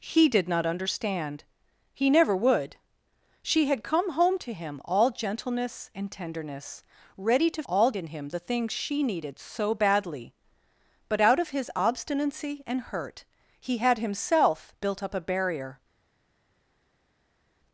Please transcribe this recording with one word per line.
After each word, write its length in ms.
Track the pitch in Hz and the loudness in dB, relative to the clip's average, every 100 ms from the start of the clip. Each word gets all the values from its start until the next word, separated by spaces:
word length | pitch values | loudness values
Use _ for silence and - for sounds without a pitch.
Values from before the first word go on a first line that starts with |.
He 260 | - 320 311 | 2 4 6
did 200 | 214 175 | 6 2
not 160 | 170 | 0
understand. 760 | 165 175 190 - 214 190 151 147 _ _ _ _ _ | 0 -2 -4 -4 -4 -4 -4 -8 _ _ _ _ _
He 160 | - 269 | -2 4
never 260 | 302 277 | 6 4
would. 420 | 190 240 190 143 - _ _ _ _ _ _ | 4 4 2 -2 -12 _ _ _ _ _ _
She 240 | - 320 277 | -2 0 2
had 160 | 262 | 0
come 300 | - 330 403 | 0 0 0
home 260 | 277 349 370 | 2 2 2
to 120 | - | -6
him 300 | 180 160 147 | -8 -8 -8
all 280 | - 190 247 | -2 2 2
gentleness 800 | 226 214 226 254 240 247 - - | 2 -4 -4 -4 -4 -4 -8 -14
and 160 | 196 196 | -8 -8
tenderness, 760 | - 170 160 151 139 - - _ _ - - | -6 -8 -6 -6 -10 -12 -18 _ _ -20 -6
ready 320 | 202 254 330 | 2 4 2
to 140 | 311 | 0
all 280 | - 185 240 214 | -2 4 4 2
in 120 | 165 | -6
him 220 | 156 143 | -8 -6
the 100 | 175 | -6
things 340 | - 240 226 | -4 -4 -2
she 280 | - - 294 | -6 -4 -2
needed 380 | 277 175 151 139 | 0 -2 -6 -10
so 340 | - - 208 | -14 -4 -2
badly. 600 | 220 202 202 175 143 117 _ _ _ _ _ _ _ _ | 2 4 4 0 -8 -10 _ _ _ _ _ _ _ _
But 140 | 208 | 4
out 180 | 214 277 | 4 4
of 100 | - | 0
his 220 | 277 247 - | -4 -4 0
obstinacy 840 | 196 254 - 285 294 - 285 285 - | 0 0 -4 -2 -2 -4 -8 -8 -6
and 160 | 254 | -6
hurt 420 | 233 185 135 - - _ _ _ | -4 -8 -8 -12 -20 _ _ _
he 200 | - 240 | -4 0
had 200 | 247 233 | 2 2
himself 760 | 214 202 - 320 233 156 - _ | 0 -4 2 6 6 2 -8 _
built 200 | 202 190 | -4 -2
up 120 | 196 | -4
a 80 | 190 | -4
barrier. 580 | 170 185 185 156 131 139 _ _ _ _ _ _ _ _ _ _ _ _ _ _ _ _ _ _ _ | -2 -2 0 -2 -6 -12 _ _ _ _ _ _ _ _ _ _ _ _ _ _ _ _ _ _ _